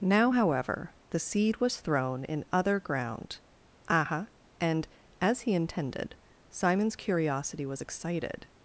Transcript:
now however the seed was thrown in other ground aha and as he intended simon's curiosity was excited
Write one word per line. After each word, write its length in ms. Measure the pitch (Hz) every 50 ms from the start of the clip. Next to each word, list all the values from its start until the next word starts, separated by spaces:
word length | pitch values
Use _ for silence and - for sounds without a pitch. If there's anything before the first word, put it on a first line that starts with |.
| -
now 280 | 185 196 214 233 254
however 640 | 247 247 220 175 139 127 127 - - - - - - - - -
the 100 | - 165
seed 380 | - - - 202 214 220 220
was 240 | - 247 247 - -
thrown 420 | - - 151 135 131 131 131 127 139
in 220 | - 156 147 - - -
other 260 | 180 185 202 202 196
ground 640 | - - 147 135 120 117 113 - - - - - - _ - _ _ - - _ - -
aha 380 | 165 160 147 - 165 151 202 - _ _ - - - -
and 260 | 170 165 160 160 156 - - - - - - -
as 200 | 185 196 247 -
he 120 | - 240 196
intended 640 | 170 165 165 - - 147 127 - - - - - - - - - - - -
simon's 440 | - - - 175 180 196 214 226 220
curiosity 680 | - - - 185 170 160 151 139 135 143 - - 156 143
was 160 | 135 135 135
excited 680 | - - - - - 165 175 165 - - - - - - _ _